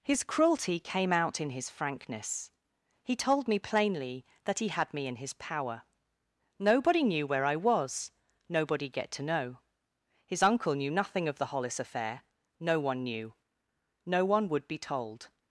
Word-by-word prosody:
"His 280 -3 +2
cruelty 310 - +3
came 185 +1 0
out 170 -1 +3
in 150 -2 -3
his 130 -1 -6
frankness. 140 -7 -5 0.5
He 250 - 0
told 270 +2 +2
me 210 -2 +3
plainly 180 - 0 0.2
that 200 -1 0
he 220 -2 -1
had 160 -5 -1
me 140 -2 -3
in 125 -1 -6
his 135 0 -7
power. 135 -8 -5 0.8
Nobody 275 - +5
knew 165 - +2
where 140 -1 +1
I 145 +1 +3
was 180 - +1 0.4
nobody 155 -3 0
get 125 - -5
to 140 - -5
know. 145 -5 -2 0.7
His 185 0 -1
uncle 200 -5 +5
knew 140 0 -2
nothing 190 -1 0
of 145 -1 -2
the - - -1
Hollis 125 -3 -3
affair 115 -1 -5 0.4
no 165 -1 +2
one 135 -3 -1
knew. 110 -2 -6 0.7
No 180 +1 +3
one 210 +2 +4
would 145 -1 -1
be 155 - -5
told. 120 -7 -6
155 Hz, 165 wpm, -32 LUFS, 135-200 Hz, 0.8 s, Nobody